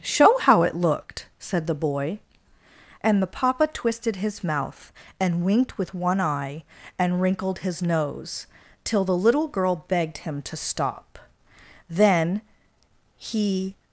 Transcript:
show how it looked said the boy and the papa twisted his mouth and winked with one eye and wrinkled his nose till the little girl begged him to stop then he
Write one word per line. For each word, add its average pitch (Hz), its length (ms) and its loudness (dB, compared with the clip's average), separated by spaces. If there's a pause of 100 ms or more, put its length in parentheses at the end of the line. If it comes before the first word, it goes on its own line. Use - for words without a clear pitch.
show 392 380 6
how 208 220 6
it - 100 2
looked - 540 -2 (120)
said 160 280 -4
the 160 80 0
boy 147 460 -4 (800)
and 208 180 4
the 185 60 0
papa 262 400 0
twisted 226 480 -4
his 196 300 -6
mouth - 480 -4 (260)
and 175 240 0
winked 214 340 0
with 185 160 -6
one 180 280 0
eye 143 420 -4 (340)
and 180 240 2
wrinkled 190 380 0
his 180 220 -4
nose 160 680 -4 (380)
till 202 180 0
the 180 140 2
little 254 320 2
girl 185 260 0
begged 165 440 -4
him 143 220 -6
to - 140 -12
stop - 640 -6 (680)
then 180 540 2 (720)
he 190 580 -2 (180)